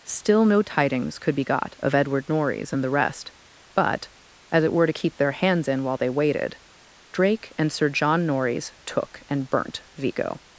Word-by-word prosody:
Still 215 +1 +4
no 210 -1 +6
tidings 140 - -1
could 155 - -1
be 140 -1 -1
got - - -2
of 135 - -1
Edward 140 -1 +2
Norreys 155 -2 -1
and 135 -1 -1
the 130 - -1
rest, 145 +1 0 0.4
but, - - +1 0.4
as 165 -1 +5
it 160 - +2
were 170 -1 +5
to 160 - 0
keep 165 0 -3
their 140 0 +2
hands 175 +1 +1
in 135 0 0
while 130 0 -2
they 125 - 0
waited, 145 +2 0 0.5
Drake 200 +4 +1
and 155 -1 +1
Sir 150 0 +2
John 155 +4 +2
Norreys 130 -4 -1
took - - -5
and 140 -2 -3
burnt - - -2
Vigo. - - -4
145 Hz, 185 wpm, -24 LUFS, 135-165 Hz, 0.5 s, no